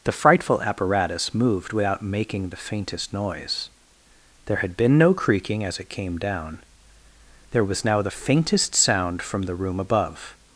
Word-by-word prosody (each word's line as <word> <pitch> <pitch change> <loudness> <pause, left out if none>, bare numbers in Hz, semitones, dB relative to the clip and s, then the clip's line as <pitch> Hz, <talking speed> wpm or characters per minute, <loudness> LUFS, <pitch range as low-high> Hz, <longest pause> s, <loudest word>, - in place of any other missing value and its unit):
The - - 0
frightful - - +5
apparatus 95 -3 -1
moved 110 -5 0
without 100 -2 0
making 100 -2 -4
the 90 - -14
faintest 100 -5 -7
noise. 100 -6 -4 0.8
There - - -2
had 90 -2 -3
been 120 +7 +5
no 165 +4 +8
creaking 105 - -1
as 90 -3 -5
it - - -13
came 90 -4 -6
down; 85 -5 -6 0.9
there 115 - +3
was 95 +1 -3
now 105 -2 +3
the 100 - -4
faintest 160 - +1
sound 90 -2 +4
from 100 -2 -5
the 90 -1 -5
room 95 0 -4
above. 95 - -2
100 Hz, 160 wpm, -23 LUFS, 90-110 Hz, 0.9 s, no